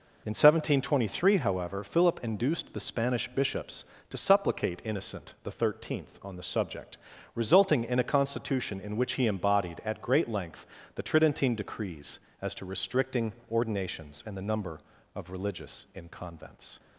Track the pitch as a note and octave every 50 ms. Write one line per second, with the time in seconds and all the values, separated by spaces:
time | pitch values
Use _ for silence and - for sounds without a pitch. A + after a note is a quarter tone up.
0 | _ _ _ _ _ A2 G#2+ - - D3+ D#3 E3 D#3 - C#3+ C#3 C3 - D3 C3+
1 | A#2 G2+ - - - F#3+ G#3 F3 B2 A2 F#2 F#2 F2+ E2+ G2 G2 G#2+ - - E3+
2 | F3+ F3 E3+ - - A2+ A2 G2 A#2 C#3 E3 - - - - G#2+ - - - -
3 | A2+ B2+ B2+ A#2 - - - C3 C#3 - - F2 D2+ - - - - - - -
4 | - _ - - - - G3 G3+ - C3+ - - - F#2+ F2 - - A2+ G#2+ G2
5 | - - - F2 - - - _ _ G#2 - - A#2 A2 G#2 - - - C#3 F#2+
6 | D#2+ - - - - G2 F#2 F2+ F2 - - A2+ G2+ E2+ - D#2 - - - -
7 | - - - - - - _ A#2 A2+ G#2 D#3+ F#3+ G3 - D#3 B2 A#2+ - B2 B2+
8 | A#2+ - - C#3 C#3 - - - - - C3+ C3 - - G2+ F#2+ F2+ G2+ G#2 A2
9 | B2+ - - - B2+ A2 G2+ F2+ - G2+ G2+ G2+ F#2 F2 E2+ - - A2 A2 -
10 | - A#2 B2+ D#3 E3 B2 A2 G2+ F2+ E2 - - - - - - - - _ -
11 | - - - D#3+ D#3 D#3 C#3 - C#3+ B2+ A#2 A2 G2+ - - - G#2+ F#2+ E2 D2
12 | D2 - - - _ _ _ _ G2 G2 - - G2 F2+ G2 - - - - B2+
13 | C3 - - B2 A2+ A2 G#2+ - - _ A2+ A2+ A#2 A2 G#2+ G2 F#2+ F2+ - -
14 | D#2 D2 D2+ - - A2 G2 G2 F#2+ G#2 G#2+ G#2+ F#2+ F2+ D#2+ D#2 _ _ - -
15 | _ _ _ G#2 F2 E2+ F#2 F#2 F#2+ G2+ F#2 - D#2 C#2+ - - - _ _ F#2
16 | E2+ E2+ - - F#2+ F2 E2+ D#2+ - - - _ - - - - _ _ _